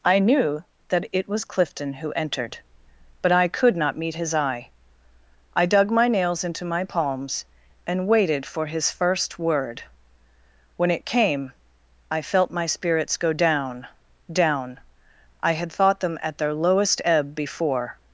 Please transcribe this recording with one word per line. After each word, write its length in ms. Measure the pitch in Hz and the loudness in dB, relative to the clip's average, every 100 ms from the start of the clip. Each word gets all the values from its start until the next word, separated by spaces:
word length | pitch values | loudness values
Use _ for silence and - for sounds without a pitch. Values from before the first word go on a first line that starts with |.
I 140 | 190 196 | 4 4
knew 460 | 196 285 165 151 - _ _ | 6 4 2 -2 -8 _ _
that 160 | 180 170 | -2 0
it 140 | 185 190 | -4 -2
was 180 | 214 | -6
Clifton 480 | - - 175 - 143 | -4 0 0 0 -8
who 180 | 139 156 | -6 -6
entered, 440 | - 156 - 113 - _ - - - - _ | -4 -4 -4 -6 -10 _ -20 -20 -20 -20 _
but 100 | 180 | 2
I 160 | 180 180 | 4 2
could 300 | - 247 170 | 2 2 2
not 180 | 151 | -2
meet 200 | 147 165 | -2 -6
his 180 | 156 165 | -4 -2
eye. 380 | 156 139 120 123 _ _ _ _ _ _ _ _ | 0 0 -4 -10 _ _ _ _ _ _ _ _
I 120 | - 175 | 0 4
dug 240 | 196 202 | 4 4
my 160 | 226 240 | 4 4
nails 360 | 214 180 175 | 2 0 -2
into 220 | 175 165 | -6 -6
my 200 | 175 170 | -4 -4
palms, 600 | 185 180 147 131 139 - - _ _ _ | -2 -2 -2 -4 -6 -8 -10 _ _ _
and 220 | - 185 185 | -6 -4 2
waited 360 | 226 180 143 | 2 2 -2
for 220 | - 165 | -4 -6
his 240 | 151 160 - | -4 -4 -4
first 480 | - 180 185 - - | 0 0 0 -4 -4
word. 460 | 165 147 131 120 - - _ _ _ _ _ _ _ | 0 0 -2 -10 -16 -20 _ _ _ _ _ _ _
When 140 | - 175 | -2 0
it 160 | 175 | 0
came, 480 | - 240 202 139 135 - _ _ _ _ _ | -2 0 2 0 -6 -14 _ _ _ _ _
I 140 | 160 | -6
felt 260 | - 190 185 | 0 2 2
my 160 | 175 | -2
spirits 500 | 165 - 175 160 151 | -4 -4 -2 -2 -2
go 160 | - 165 | -2 -2
down, 560 | 156 170 151 135 123 127 _ _ _ - | 2 2 2 -2 -8 -14 _ _ _ -6
down 480 | 170 160 143 127 127 - _ _ _ _ _ | 2 2 2 -4 -12 -20 _ _ _ _ _
I 80 | 165 | -2
had 200 | 160 170 | -2 -4
thought 280 | - 196 196 | 2 2 4
them 180 | 175 160 | -2 -4
at 160 | 160 147 | -8 -4
their 160 | 151 | -4
lowest 480 | 151 170 190 202 - | 0 2 4 2 0
ebb 320 | - 160 143 | 2 2 2
before. 640 | 147 147 - 160 131 120 - _ | -6 -6 -2 0 0 -4 -10 _